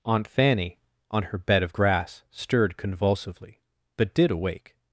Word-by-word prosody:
Aunt 110 -2 0
Fanny, 115 -10 +2 0.3
on 110 -1 -1
her 95 +4 -8
bed 95 0 +3
of 90 -1 -6
grass, 95 -4 +1
stirred 110 -8 0
convulsively, 100 -1 -3 0.4
but 105 -4 -1
did 170 +1 +5
awake. 95 +1 -6
100 Hz, 145 wpm, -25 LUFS, 90-110 Hz, 0.4 s, did